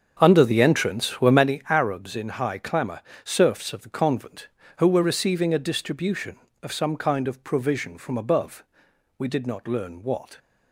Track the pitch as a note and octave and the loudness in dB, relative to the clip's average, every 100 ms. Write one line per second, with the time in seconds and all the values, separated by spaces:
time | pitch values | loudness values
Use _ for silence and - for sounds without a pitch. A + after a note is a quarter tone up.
0 | _ - E3 F3 A#2+ A2+ C3 D#3+ F2+ G2+ | _ 4 8 8 6 4 4 4 -2 -4
1 | - - B2+ C#3 C#3 C#3+ - D#3+ A#2 F#2 | -8 2 4 6 4 -2 -2 0 0 -6
2 | G2 A#2 G#2+ G#2+ A#2+ G2 - E3 A2+ E2 | -10 -10 -8 -6 -6 -6 -4 -2 -4 -8
3 | _ - - - E3+ G2+ - G#2+ - - | _ -20 -6 2 2 2 -10 -14 -14 -2
4 | D#3+ A#2+ - - - _ - - E3+ F3+ | 0 0 -6 -20 -20 _ -20 0 2 4
5 | E3+ E3 F#3+ F3+ E3+ D#3+ C3+ D#3 - C#3+ | 2 0 -2 0 0 -2 -2 -6 -6 -6
6 | F3+ F#3+ - - _ _ - - D#3 D3+ | -6 -6 -10 -14 _ _ -12 -4 -4 -2
7 | D#3 C#3 C3 C3 - D3 B2+ C#3 F#2 E2+ | -2 0 -2 -6 -4 -2 0 -4 -6 -14
8 | - A#2+ A2+ D#3+ D#2 - _ _ _ _ | -8 -8 -2 -2 -2 -16 _ _ _ _
9 | _ _ C3 C#3+ B2 G2+ A2+ A#2+ F2+ E2+ | _ _ -6 -4 -6 -8 -6 -6 -6 -10
10 | A2+ B2+ - - _ _ _ | -8 -8 -8 -20 _ _ _